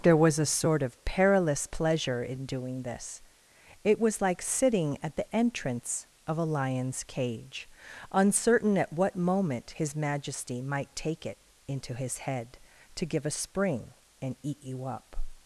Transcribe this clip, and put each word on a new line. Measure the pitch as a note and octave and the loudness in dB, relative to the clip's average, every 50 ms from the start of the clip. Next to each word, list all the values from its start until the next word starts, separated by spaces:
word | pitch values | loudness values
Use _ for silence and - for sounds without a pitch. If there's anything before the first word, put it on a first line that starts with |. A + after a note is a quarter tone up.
| - | 8
There | F3+ E3 | 8 8
was | D3+ D#3+ E3 D3 D#3 | 8 8 6 6 4
a | D3+ | 0
sort | - - - - E3+ D#3 D3 | 0 0 2 2 2 2 2
of | C#3 A#2+ - _ _ | 0 -2 -4 _ _
perilous | - - - F#3+ G3 G3 F#3+ F3+ D#3 C#3+ - - | -4 2 4 6 6 6 6 4 2 0 -2 -4
pleasure | - - - E3 D#3+ E3 D#3 - C#3 B2 A#2+ | -6 -4 0 2 2 2 2 0 -2 -2 -2
in | B2 - C3 C3 C3+ | -4 -6 -6 -8 -6
doing | C3 C#3 C3 B2+ B2+ B2+ C3 | -6 -6 -6 -4 -6 -6 -6
this. | B2 B2 A2+ - - - - - - - _ _ _ _ _ - - - - - | -6 -8 -8 -10 -12 -14 -14 -16 -18 -20 _ _ _ _ _ -20 -20 -20 -20 -2
It | _ G#3 G#3 F3 | _ 2 4 4
was | A3+ A3 G#3 - | 4 0 2 2
like | G3 F#3 F3+ - | 0 0 0 -2
sitting | - - - - C4 C4 A3+ F#3+ D#3+ D3 C#3+ - | -4 -4 0 2 4 4 4 4 2 0 -2 -4
at | - D#3+ - | -6 -6 -4
the | - - - - | -4 -6 -2 0
entrance | G#3+ A#3+ A#3+ - - - C#3 B2 A#2+ - - - - - _ _ _ _ | 2 2 2 0 -2 -4 -4 -4 -4 -4 -6 -8 -8 -8 _ _ _ _
of | - D#3 D#3+ | -4 -2 -2
a | E3+ | 0
lion's | D#3+ D#3 C#3+ C3+ C3 C3 B2+ B2+ C3 B2+ - | 0 0 0 0 0 -2 -2 -2 -4 -4 -6
cage, | - - - D3 B2+ B2 A2+ A2 B2+ C3 - - - - - - - - - - - - | -10 -8 -4 -4 -2 -2 -4 -6 -10 -12 -14 -14 -14 -14 -20 -20 -20 -18 -18 -18 -14 -2
uncertain | - F#3+ F#3+ G3+ G3 - - A#3 A#3 - - G#3+ G3+ F3+ | 2 4 4 6 4 4 4 4 4 4 4 2 2 2
at | C#3 - | 0 0
what | D#3 D#3 F#3+ G3+ - | 0 0 0 0 2
moment | F#3 F3 F3+ F#3 G3 G3 D#3 B2+ A2+ - - - | 0 0 2 2 2 0 0 -2 -4 -6 -12 -6
his | - E3 C#3+ C#3+ | -4 -4 -4 -2
Majesty | D3+ D3+ C#3+ D3 C#3+ - - C3+ - - - B2 B2 | -2 -2 -2 -2 -4 -4 -8 -8 -8 -8 -8 -8 -6
might | C3 C3+ C#3+ C#3 C#3 - _ | -4 -4 -4 -4 -6 -6 _
take | - - D#3 D#3+ - - | -6 -4 -4 -6 -4 -8
it | G#2+ G2+ _ _ _ _ _ _ | -12 -12 _ _ _ _ _ _
into | - C#3 C3 - - B2 | -8 -8 -6 -6 -8 -6
his | A#2 C3+ B2 - - | -6 -6 -6 -6 -6
head | - - C3+ B2+ A#2 B2+ - - - - - - - _ - | -6 -6 -6 -6 -6 -10 -16 -20 -20 -20 -20 -20 -20 _ -6
to | - F3+ | -6 -4
give | D3 - D3+ C#3 | -2 -2 -2 -2
a | D3+ | -2
spring | - - - - _ F#3+ G3 F#3+ D3 G#2+ G2+ - - _ _ _ _ _ | -4 -4 -8 -6 _ 0 0 0 0 -2 -6 -12 -20 _ _ _ _ _
and | C3+ C3 B2 _ - | -8 -8 -8 _ -6
eat | D3+ C#3+ - | -8 -8 -8
you | - C3 C3 B2+ B2+ | -10 -10 -10 -8 -8
up. | C3+ A#2 A2 _ _ - - - - - - _ | -8 -8 -10 _ _ -2 -2 -2 -2 -2 -10 _